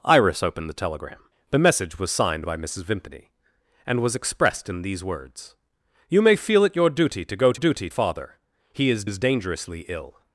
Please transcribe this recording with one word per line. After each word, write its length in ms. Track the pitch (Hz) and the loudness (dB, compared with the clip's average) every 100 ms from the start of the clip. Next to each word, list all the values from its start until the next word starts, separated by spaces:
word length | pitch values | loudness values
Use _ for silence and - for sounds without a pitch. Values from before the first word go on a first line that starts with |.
Iris 380 | - 156 101 - | 6 6 6 2
opened 280 | 90 - 80 | -4 -4 -10
the 120 | - | -6
telegram. 380 | 90 78 69 - _ _ _ | -6 -6 -12 -16 _ _ _
The 80 | 143 | 4
message 400 | 170 - 87 - | 4 4 -4 -4
was 100 | 92 | -4
signed 360 | - 101 80 | 0 0 0
by 120 | 80 82 | -4 -6
Missus 260 | 80 - | -8 -10
Vimpany, 460 | 87 104 - 71 _ _ _ _ _ _ | -6 -6 -6 -20 _ _ _ _ _ _
and 160 | - 123 | -4 -2
was 140 | 120 | -2
expressed 520 | 120 - - 151 - - | -4 -10 0 0 0 -10
in 140 | 90 | -8
these 220 | 95 92 | -6 -6
words: 520 | 92 80 65 - - _ _ _ _ _ _ | -6 -8 -10 -18 -20 _ _ _ _ _ _
"You 140 | 185 | 4
may 120 | 220 | 6
feel 300 | 208 - 208 | 4 4 4
it 100 | 202 | 4
your 140 | 170 170 | 2 2
duty 340 | 139 160 - | 2 0 0
to 120 | 85 | -8
go 180 | 98 127 | 2 2
to 100 | |
duty 340 | 123 170 139 92 | 4 -2 -2 -4
father. 500 | - 101 78 65 _ _ _ _ | -2 -2 -2 -12 _ _ _ _
He 160 | - 135 | -2 0
is 160 | 113 | 0
is 160 | 104 98 | -2 -2
dangerously 680 | 127 131 92 80 - 85 - | 0 0 -2 -8 -8 -12 -8
ill." 320 | 85 64 _ _ | -10 -10 _ _